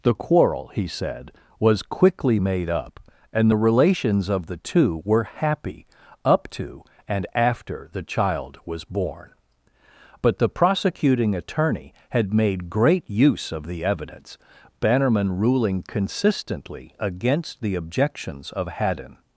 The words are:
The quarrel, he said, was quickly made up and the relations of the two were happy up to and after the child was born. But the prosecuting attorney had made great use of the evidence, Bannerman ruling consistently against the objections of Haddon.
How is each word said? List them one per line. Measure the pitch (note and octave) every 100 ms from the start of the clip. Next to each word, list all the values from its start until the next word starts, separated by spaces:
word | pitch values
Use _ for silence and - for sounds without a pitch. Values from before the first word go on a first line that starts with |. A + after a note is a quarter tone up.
The | B2
quarrel, | A2+ - F3 A#2+ C#2 -
he | - F2+
said, | - D#2+ B1 - _ _ _
was | A2 G#2+
quickly | - - F#3 - C3+ A2
made | F#2+ F#2 E2+
up | E2+ - - - _ _
and | A2 A2
the | A2
relations | A2+ A2+ E3 F#3 A#2+ G2+ F#2
of | G2 F2
the | F2
two | - F3 B2 E2
were | G2 A2
happy | G#2+ - D3+ D3+ - - - _ - -
up | C3 F3+ -
to | - D#2 C#2+ - _ -
and | G2+ F#2
after | A#2 A#2+ A#2+ - D2+ -
the | G2
child | D#2+ - G2 D#2+ C2 -
was | - E2 -
born. | F#2+ E2+ - - _ _ _ _ _ _ _ - -
But | B2 G2
the | A2+
prosecuting | - F3 G3 F#3 - C#3+ B2 A2 F#2+
attorney | - - D#3 A2 - _ _
had | B2 G2+
made | A2 G#2+ F#2+ F2
great | G#2+ B2 F3+ -
use | G2+ C#3+ G#2 -
of | D#2+ D#2
the | F2
evidence, | F2 F2 C#2+ - - - _ - - _
Bannerman | G#2+ B2+ C3+ A2 G2 F#2
ruling | A2 C3 G#2+ F#2+
consistently | - G#2+ G2 - G#3 - - F2+ - C#2+ C2+ -
against | G2+ F2+ A#2 D#3 - -
the | G#2+ F#2
objections | E2 B2+ C#3+ - - C#2 -
of | - F2
Haddon. | - G#2 E2 C2 - _